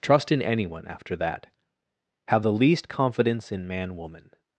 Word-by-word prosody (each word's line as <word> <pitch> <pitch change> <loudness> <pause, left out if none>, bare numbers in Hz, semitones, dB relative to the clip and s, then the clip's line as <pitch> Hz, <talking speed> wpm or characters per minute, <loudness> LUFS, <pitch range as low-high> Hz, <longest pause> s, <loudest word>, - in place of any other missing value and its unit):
"Trust 145 +2 +4
in 150 -4 +4
anyone 105 -9 -3
after - - -8
that! - - -4 0.8
Have 110 -1 +3
the 110 -1 +2
least 140 +10 +4
confidence 115 -4 0
in 95 -2 -7
man 90 0 -6
woman!" 85 0 -15
110 Hz, 155 wpm, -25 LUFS, 90-125 Hz, 0.8 s, Trust